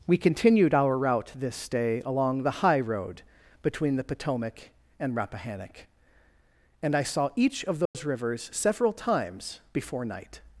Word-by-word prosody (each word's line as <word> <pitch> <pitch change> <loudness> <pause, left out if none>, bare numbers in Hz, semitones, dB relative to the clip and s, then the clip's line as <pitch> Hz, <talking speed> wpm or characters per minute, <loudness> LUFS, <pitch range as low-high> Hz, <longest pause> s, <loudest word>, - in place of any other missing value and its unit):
We 175 0 +6
continued 185 0 +6
our 140 -2 +5
route 125 -5 0
this 130 -3 -6
day 120 -1 0
along 130 0 0
the 145 -1 -1
high 175 -7 +5
road 110 -6 -5 0.4
between 145 -3 0
the 130 - -2
Potomac 130 -5 -5 0.3
and 130 -4 -3
Rappahannock; 100 -3 -8 1.0
and 150 -1 +1
I 145 - +3
saw 140 +1 0
each 270 +3 +2
of 190 -3 -2
those 175 0 -3
rivers 120 -5 -3
several 215 +2 +2
times 95 - -3
before 125 - -4
night. 100 -5 -10
135 Hz, 145 wpm, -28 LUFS, 120-160 Hz, 1.0 s, We